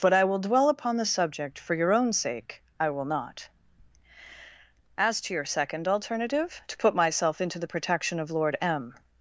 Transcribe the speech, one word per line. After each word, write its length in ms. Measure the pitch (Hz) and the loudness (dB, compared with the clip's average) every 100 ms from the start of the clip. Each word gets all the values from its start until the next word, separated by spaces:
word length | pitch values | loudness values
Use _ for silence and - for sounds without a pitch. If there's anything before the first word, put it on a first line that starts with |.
but 120 | 185 | 6
I 100 | 190 | 6
will 160 | 190 196 | 4 2
dwell 280 | 196 247 285 | 2 4 4
upon 300 | 285 240 233 | 2 0 0
the 80 | |
subject 520 | 214 - 170 - 143 - | 0 0 0 -2 -8 -8
for 160 | - | -4
your 180 | 165 170 | 0 4
own 180 | 220 247 | 4 2
sake 540 | 214 127 117 - - _ _ | 0 -4 -6 -10 -20 _ _
I 100 | 156 | -2
will 140 | 143 | 0
not. 440 | 139 151 123 - - _ _ _ - _ _ - - - - - - _ _ - | -2 -4 -4 -14 -20 _ _ _ -20 _ _ -20 -20 -20 -20 -20 -20 _ _ -2
As 220 | 214 214 | 0 0
to 120 | - | -6
your 120 | 175 143 | -6 -4
second 420 | 156 143 160 170 | -4 -2 -4 0
alternative, 720 | 208 - 226 233 285 339 - - | -2 -2 -4 -2 -2 -2 -8 -16
to 100 | - | 2
put 180 | 226 | 2
myself 460 | 208 165 - 165 151 | 4 0 2 -2 0
into 180 | 185 170 | -6 -4
the 80 | 165 | -6
protection 520 | 170 - 170 - 170 | -6 -2 -2 -2 -4
of 120 | 156 | -4
Lord 240 | 160 156 - | 0 0 0
M. 340 | 180 151 120 - _ _ | -2 -2 -6 -18 _ _